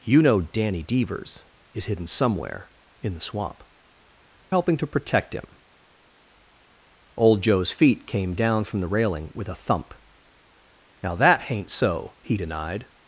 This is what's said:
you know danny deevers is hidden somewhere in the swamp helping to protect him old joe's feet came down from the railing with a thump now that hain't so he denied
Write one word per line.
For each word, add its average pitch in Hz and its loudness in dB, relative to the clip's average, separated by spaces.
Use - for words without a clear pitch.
you 143 6
know 117 6
danny 95 -2
deevers - -4
is 110 -6
hidden 87 -4
somewhere 90 -2
in 101 -4
the 82 -10
swamp - -8
helping 175 2
to 151 -2
protect - -2
him - -12
old 110 6
joe's 95 2
feet 139 2
came 92 -4
down 110 0
from 101 -4
the 87 -2
railing 87 -2
with 101 -8
a 90 -10
thump - -4
now 87 -4
that 139 4
hain't 104 -6
so - -2
he - -2
denied 85 -6